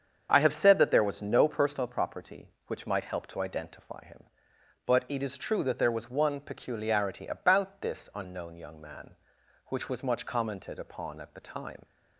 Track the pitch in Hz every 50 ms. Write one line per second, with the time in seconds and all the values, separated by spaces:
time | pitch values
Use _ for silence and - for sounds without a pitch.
0 | _ _ _ _ _ - - 143 143 151 - - - 202 196 160 151 - 135 117
1 | 107 101 95 - 104 104 110 123 147 151 - - 143 143 - - 123 120 - -
2 | 92 - - 90 90 - 82 - 85 87 _ _ _ _ 113 - - 110 98 98
3 | - - - 90 - - - 98 95 92 - 80 80 80 - - - _ - -
4 | - - - - - _ _ _ _ _ _ _ _ _ _ _ _ - 123 127
5 | - - 143 131 139 131 - - - - 220 202 147 131 117 - 131 120 117 113
6 | 110 120 123 139 151 151 143 143 - - 131 - - - 120 107 110 110 110 104
7 | 104 98 95 - - - - - _ 180 185 202 196 196 - _ - 92 - -
8 | - - - 202 196 92 90 90 87 85 85 85 80 76 80 78 78 76 73 -
9 | - - 90 _ _ _ _ _ _ _ _ _ _ - 131 127 - - 131 -
10 | - 131 120 113 - - - 120 113 110 104 95 - - 78 - - _ - -
11 | 85 78 76 76 73 - _ - - - - 139 139 - - - - _ _ _
12 | _ _ _